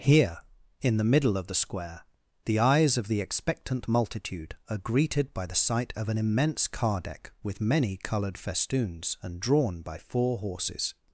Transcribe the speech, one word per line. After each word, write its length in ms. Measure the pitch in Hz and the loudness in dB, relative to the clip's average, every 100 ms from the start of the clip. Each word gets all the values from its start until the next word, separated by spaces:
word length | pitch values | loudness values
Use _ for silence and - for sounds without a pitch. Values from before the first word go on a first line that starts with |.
Here, 380 | 139 151 101 82 - - - _ | 8 6 6 -2 -18 -20 -20 _
in 160 | 131 110 | 2 4
the 60 | |
middle 340 | 110 143 139 95 | 4 4 4 0
of 80 | |
the 80 | 92 | -2
square, 520 | 92 - 95 85 82 - _ _ _ | -6 -4 -6 -8 -12 -20 _ _ _
the 120 | - 107 | -2 2
eyes 400 | 120 147 156 127 | 4 6 4 2
of 100 | 101 | 0
the 140 | 104 | -2
expectant 680 | 95 - - 160 - 127 113 | -2 -4 -4 -4 -4 -4 0
multitude 720 | 117 113 110 - 90 78 - - | 0 0 -4 -8 -10 -10 -14 -8
are 80 | 107 | -6
greeted 560 | - 120 156 143 139 | 0 2 2 0 -2
by 120 | - 87 | -6 -4
the 80 | |
sight 380 | 92 - 117 123 | -4 0 -2 -2
of 140 | - 107 | -6 -2
an 80 | 110 | 0
immense 520 | 110 110 151 - - | 0 2 0 -2 -6
car 340 | - 113 98 | -2 0 0
deck 300 | 87 76 - _ | -6 -12 -16 _
with 160 | 104 92 | -8 -2
many 380 | 110 156 113 95 | 0 2 0 -4
coloured 400 | - 107 101 90 | -4 -2 -2 -6
festoons 800 | - 90 - 131 107 82 82 - | -8 -6 -2 -2 -2 -6 -10 -8
and 200 | 95 87 | -10 -8
drawn 400 | 113 147 123 85 | 0 2 2 -4
by 160 | 80 80 | -10 -12
four 400 | - 123 123 117 | -6 -2 -2 -2
horses. 560 | 101 90 - - - - _ | -6 -6 -8 -6 -8 -10 _